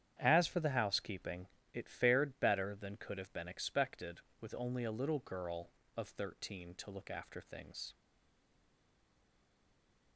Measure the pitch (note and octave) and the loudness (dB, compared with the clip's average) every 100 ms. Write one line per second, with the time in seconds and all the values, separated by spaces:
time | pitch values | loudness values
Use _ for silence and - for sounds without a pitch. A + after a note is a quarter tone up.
0 | _ - C3+ D#3+ E3+ F3 D3+ C3 G#2+ F#2 | _ 2 8 8 6 0 2 2 2 0
1 | - F#2+ E2+ F2+ F#2+ _ _ B2 - - | -4 -4 -4 -6 -8 _ _ -8 -8 4
2 | B2 B2+ C#3+ - A#2 G2 G2 G2+ G2+ G2+ | 6 6 4 2 4 4 0 -4 -8 -8
3 | - F#2+ F#2+ F2 E2+ - - C#3 C3+ - | -6 -6 -4 -6 -6 -6 -2 0 0 -2
4 | F2 E2+ _ _ A2+ - B2 B2 A#2 A2 | -8 -10 _ _ -8 -4 -2 -2 -2 0
5 | C#3+ D3+ - F#2+ F2 E2+ F2 _ _ - | 0 0 -2 -4 -2 -4 -6 _ _ -8
6 | G#2+ - G2+ - - G2 F2 E2+ - G2 | -8 -4 -6 -4 -8 -8 -10 -10 -8 -8
7 | - F2 - - - - - - - - | -6 -8 -8 -12 -10 -12 -10 -12 -12 -16
8 | _ _ _ _ _ _ _ _ _ _ | _ _ _ _ _ _ _ _ _ _
9 | _ _ _ _ _ _ _ _ _ _ | _ _ _ _ _ _ _ _ _ _
10 | _ | _